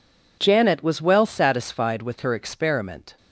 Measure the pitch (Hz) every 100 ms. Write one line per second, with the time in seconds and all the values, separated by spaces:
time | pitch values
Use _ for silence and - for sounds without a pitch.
0 | _ _ _ _ - 214 233 165 160 156
1 | 160 196 220 - 147 123 - - 113 113
2 | 117 - 131 113 - - 160 139 98 76
3 | - - _